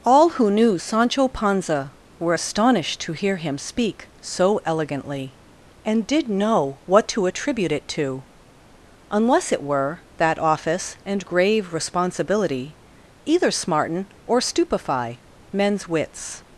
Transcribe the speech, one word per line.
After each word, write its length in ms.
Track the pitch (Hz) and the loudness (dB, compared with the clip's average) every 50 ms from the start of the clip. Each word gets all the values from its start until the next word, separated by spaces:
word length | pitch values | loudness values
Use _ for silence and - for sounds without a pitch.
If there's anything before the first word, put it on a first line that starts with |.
| - | 4
All 260 | 233 254 285 320 339 | 6 6 8 6 6
who 200 | 330 - 233 202 | 4 2 2 2
knew 300 | 202 214 233 233 190 165 | 4 4 4 4 4 0
Sancho 480 | - - - 220 240 247 - 277 269 | -4 -2 0 2 2 2 2 0 0
Panza 640 | 262 - - 220 202 196 190 175 - 160 143 135 139 - - - - - | 0 0 -2 0 0 0 0 0 -2 -2 -2 -4 -8 -14 -20 -20 -20 -10
were 160 | - 170 170 | -4 0 0
astonished 680 | 170 156 - - - 202 214 254 254 185 143 - - - | 0 0 -2 -4 0 2 4 4 4 2 0 -4 -8 -8
to 100 | - - | -8 -8
hear 240 | 160 - 202 196 196 | -6 -2 -2 -2 -2
him 220 | 170 160 160 135 | -2 -4 -6 -6
speak 520 | 143 - - - - 240 196 - - - - - - | -6 -8 -8 -4 -2 -2 -2 -4 -6 -18 -20 -20 -18
so 400 | - - - - 180 190 214 - - | -14 -10 -2 2 2 2 2 0 0
elegantly, 680 | 160 160 160 156 143 147 139 - - 143 139 135 127 - - - - - - - - - - - | -2 -2 -2 -2 -4 -6 -8 -6 -8 -8 -8 -8 -10 -14 -20 -20 -20 -20 -20 -20 -20 -20 -8 -4
and 240 | 214 220 226 208 | -2 -2 -2 0
did 220 | - 277 311 294 233 | 0 0 0 0 0
know 500 | 202 190 202 220 226 185 143 139 135 - - | -2 0 0 2 2 2 0 0 -4 -10 -2
what 220 | - 185 214 233 - | 2 2 2 2 2
to 160 | - 233 180 | -4 -2 -2
attribute 480 | 180 - - - 285 277 226 180 156 151 | -2 -2 -2 -4 -4 -2 0 0 0 -2
it 140 | - - - | -4 -4 -6
to 340 | - - 147 135 131 135 135 - - - - - _ - - - - - - - - - - - | -4 -4 -4 -4 -4 -8 -12 -16 -20 -20 -20 -20 _ -20 -20 -20 -20 -20 -20 -20 -20 -20 -12 -2
unless 400 | 208 214 226 233 277 359 - - | 0 2 2 4 2 2 2 0
it 100 | 233 - | -4 -4
were 400 | 139 143 143 139 135 139 165 - - - - | -2 -2 0 0 0 -2 -4 -8 -14 -20 -2
that 220 | - 165 160 160 - | 0 2 2 2 2
office 560 | 160 160 156 151 - 160 160 185 - - - - - | 2 2 2 2 0 -2 -2 -2 -4 -10 -14 -12 -8
and 200 | 196 202 202 185 | -6 -4 -4 -4
grave 480 | - 175 175 180 202 220 220 196 175 170 | 0 2 2 4 4 2 0 -2 -2 -6
responsibility 1040 | 156 - - - 180 180 180 - - 160 143 190 214 202 165 139 127 127 151 - - - - - - - - - - - | -6 -6 -4 -2 -2 -2 -2 -2 -4 -2 0 0 0 0 -2 -2 -4 -6 -10 -14 -20 -20 -20 -20 -20 -20 -20 -20 -12 -2
either 260 | - 311 359 349 233 | 0 0 2 2 0
smarten 560 | - - - - 165 151 135 - 165 180 196 - - - - | 0 -2 -2 0 0 0 0 0 -2 -6 -6 -8 -14 -16 -4
or 140 | - 226 247 | 0 0 0
stupefy 800 | 240 - - 240 339 - 233 190 - - 143 127 120 117 123 - - - - - - - | 0 0 0 -2 0 0 -2 -4 -2 -2 -2 -2 -2 -6 -8 -14 -18 -20 -20 -20 -16 -6
men's 360 | - 196 202 202 208 190 - | -2 0 0 0 0 -2 -4
wits. 560 | 175 165 156 139 - - - - - - - - - - | -4 -2 -2 -2 -4 -8 -16 -14 -14 -14 -16 -20 -20 -20